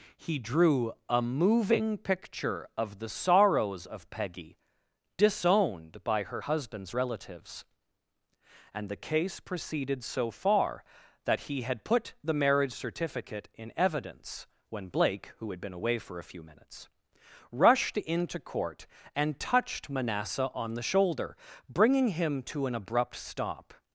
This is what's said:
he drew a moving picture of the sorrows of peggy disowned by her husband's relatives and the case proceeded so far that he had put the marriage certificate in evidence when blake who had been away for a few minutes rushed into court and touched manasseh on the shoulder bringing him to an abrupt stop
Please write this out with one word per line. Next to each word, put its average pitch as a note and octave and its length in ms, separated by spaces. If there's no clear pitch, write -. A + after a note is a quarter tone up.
he D#3 240
drew C3 540
a B2 120
moving G#3 760
picture B2+ 680
of G2+ 220
the A2 100
sorrows D3+ 760
of - 240
peggy F2 480
disowned F3 880
by G#2+ 200
her A2 180
husband's A#2 560
relatives A#2 680
and G#2 160
the G2+ 80
case D#3+ 420
proceeded C#3 640
so A#2+ 260
far C3+ 540
that A2+ 180
he C#3 200
had A#2 240
put - 280
the D#3+ 100
marriage C#3+ 400
certificate A#2 800
in A2+ 220
evidence D3 680
when G2 200
blake A#2+ 380
who A2 140
had F2+ 80
been F#2+ 120
away A2+ 260
for F#2 200
a E2+ 60
few - 180
minutes - 480
rushed F#3+ 460
into E3+ 420
court F2 480
and D3 240
touched - 480
manasseh B2+ 680
on A2+ 200
the A#2+ 80
shoulder E3 540
bringing A#3+ 420
him D3+ 340
to C#3 220
an B2 100
abrupt A#2 400
stop F2 580